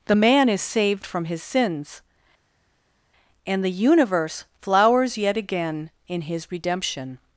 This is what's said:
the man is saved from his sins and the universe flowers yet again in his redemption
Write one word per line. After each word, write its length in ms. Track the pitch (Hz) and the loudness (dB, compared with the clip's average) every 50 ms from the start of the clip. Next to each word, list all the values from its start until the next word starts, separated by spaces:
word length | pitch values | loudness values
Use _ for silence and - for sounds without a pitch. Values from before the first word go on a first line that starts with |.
| _ | _
the 100 | - 208 | 2 2
man 340 | 208 208 233 269 285 269 | 4 4 6 6 6 4
is 140 | 240 202 185 | 4 2 -2
saved 440 | - - - 226 208 202 202 196 - | -4 -4 -2 0 0 0 0 -4 -6
from 200 | - - 175 170 | -8 -6 -6 -4
his 180 | 160 175 165 | -4 -6 -8
sins 600 | - - - 262 247 202 165 147 147 - - - _ _ _ _ _ _ _ _ _ _ _ _ _ _ _ _ _ _ _ _ _ _ _ _ _ _ _ _ _ | -10 -2 0 0 0 0 -2 -6 -10 -12 -16 -20 _ _ _ _ _ _ _ _ _ _ _ _ _ _ _ _ _ _ _ _ _ _ _ _ _ _ _ _ _
and 160 | 190 190 190 190 | -4 -2 -2 -2
the 80 | 185 | -2
universe 720 | 180 185 214 262 339 339 262 196 185 170 156 156 - - - _ _ _ | -2 2 4 4 6 6 4 2 0 -2 -2 -4 -8 -14 -18 _ _ _
flowers 560 | - 196 190 190 208 226 240 254 262 247 - | -2 2 4 6 6 6 4 4 2 -2 -2
yet 200 | 214 202 202 202 | -2 -2 -2 -2
again 520 | 220 202 - 196 175 170 165 156 156 156 160 _ _ _ | -2 -4 -4 -4 -2 -2 -4 -4 -6 -8 -12 _ _ _
in 160 | - 180 175 156 | -8 -6 -6 -6
his 280 | 151 170 165 - _ | -6 -6 -8 -6 _
redemption 680 | 180 175 - 175 175 185 185 - - 143 131 131 131 - _ _ _ | -10 -6 -4 -4 -4 -4 -4 -8 -8 -8 -10 -12 -14 -16 _ _ _